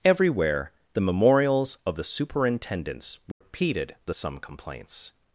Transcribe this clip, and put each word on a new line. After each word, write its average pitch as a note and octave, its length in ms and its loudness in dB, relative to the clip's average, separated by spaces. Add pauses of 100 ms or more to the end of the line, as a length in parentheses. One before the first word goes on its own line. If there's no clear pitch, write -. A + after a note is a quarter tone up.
Everywhere G2 680 2 (220)
the G#2 80 0
memorials C3 840 4
of E2+ 100 -2
the D#2 80 -6
superintendents A#2+ 1120 -4 (100)
repeated - 680 -4 (100)
the E2 80 -4
some C#2 280 -6
complaints. - 720 -10 (200)